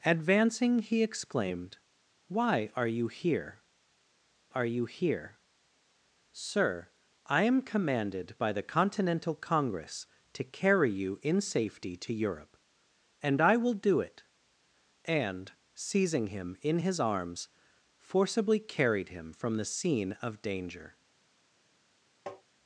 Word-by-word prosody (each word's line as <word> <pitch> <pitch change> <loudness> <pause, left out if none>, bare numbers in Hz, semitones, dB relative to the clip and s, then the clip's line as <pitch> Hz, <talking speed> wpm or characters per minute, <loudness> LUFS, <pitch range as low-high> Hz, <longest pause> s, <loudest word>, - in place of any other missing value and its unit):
Advancing, 220 +9 +4
he 225 +1 +2
exclaimed, 95 - -4 0.5
'Why 215 - +1
are 120 -2 +1
you 115 +1 -1
here - - -3 0.9
are 125 -2 0
you 120 +1 -1
here, - - -3 0.9
sir? 90 0 -1 0.4
I 145 +8 +4
am 255 +3 +4
commanded 115 - -2
by 110 -3 +1
the 100 -1 -3
Continental 175 -2 +1
Congress 150 - -2 0.3
to - - -5
carry 190 - +4
you 95 0 -4
in 170 +7 +2
safety 110 - -3
to 120 - -6
Europe, 100 -9 -4 0.6
and 145 0 +2
I 210 +7 +8
will 240 0 +2
do 200 -1 +3
it;' - - -6 0.8
and, 100 - -1 0.2
seizing 165 - 0
him 95 -2 -9
in 155 +3 +1
his 175 0 0
arms, 90 -6 -2 0.5
forcibly 205 +3 +2
carried 120 - +1
him 85 -3 -13
from 115 +6 -3
the 110 - -2
scene 105 - -1
of 110 -4 -7
danger." 90 -4 -7
130 Hz, 115 wpm, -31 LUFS, -, 0.9 s, I